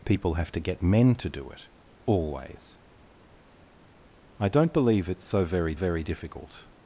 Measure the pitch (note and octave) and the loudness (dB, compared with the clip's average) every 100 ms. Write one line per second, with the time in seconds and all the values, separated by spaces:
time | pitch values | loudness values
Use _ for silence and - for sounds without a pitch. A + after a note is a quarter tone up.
0 | - F#2+ F2+ D#2+ E2+ - D#2+ F2+ F2+ G#2+ | 0 0 0 -2 -4 -4 -6 0 2 6
1 | B2+ A#2+ F2 C#2+ C2 - - - - - | 4 4 -4 -8 -14 -16 -20 -20 -20 -8
2 | - G2 D#2 C#2 - - - - - - | 0 0 0 -6 -12 -16 -16 -18 -20 -20
3 | - - - - - - - - - - | -20 -20 -20 -20 -20 -20 -20 -20 -20 -20
4 | - - - - G2+ C#3+ E3 E3 B2 G#2+ | -20 -20 -20 -4 2 4 4 4 4 2
5 | F2 F#2 - G#2 F2 F2+ E2 D2+ F#2 E2 | 0 -4 -2 0 2 0 0 -2 -2 -2
6 | D#2 E2 D#2+ - - - - - | -4 -6 -8 -14 -16 -20 -20 -20